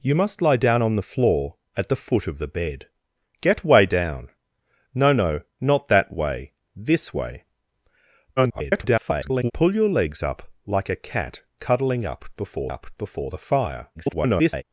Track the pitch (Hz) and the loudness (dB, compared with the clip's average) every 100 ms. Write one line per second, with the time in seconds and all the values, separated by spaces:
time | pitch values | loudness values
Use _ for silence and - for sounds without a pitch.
0 | 131 151 202 - 165 127 120 117 113 107 | 2 2 0 0 2 4 4 4 2 0
1 | - - 120 78 71 - _ - 98 135 | -2 2 2 2 -2 -10 _ -6 -2 -4
2 | - 113 - 73 73 - 82 69 - _ | 0 0 0 -6 -6 -4 -6 -6 -16 _
3 | _ _ _ _ 165 214 160 120 98 90 | _ _ _ _ 0 0 6 6 6 2
4 | 85 67 - _ _ _ _ _ _ 127 | -2 -6 -14 _ _ _ _ _ _ 2
5 | 139 135 87 76 - _ 131 143 - 98 | 4 4 2 0 -6 _ 0 0 4 2
6 | - 80 76 62 67 _ _ - 113 160 | 2 -4 -4 -4 -10 _ _ -12 -2 -2
7 | - 76 62 - _ _ _ _ _ _ | 0 -4 -6 -10 _ _ _ _ _ _
8 | _ _ _ - 127 - - 202 - 113 | _ _ _ 0 0 0 -4 -2 0 0
9 | - 76 - 131 120 - 170 214 214 151 | 0 -4 -2 -2 -2 0 0 2 0 2
10 | 82 73 73 65 - - - 101 - 92 | -2 -2 -6 -6 -14 -18 -4 -4 -4 -8
11 | - 110 - - _ _ - 123 131 123 | -6 -6 -6 -12 _ _ -2 0 0 -2
12 | 95 64 - - - - 65 67 - - | -4 -8 -14 -10 -8 -6 -8 -8 -14 -12
13 | - - 71 - - 139 101 62 60 - | -10 -8 -8 -10 -4 -2 -2 -8 -14 -8
14 | - 78 80 92 160 69 - | -6 -2 0 2 2 0 -8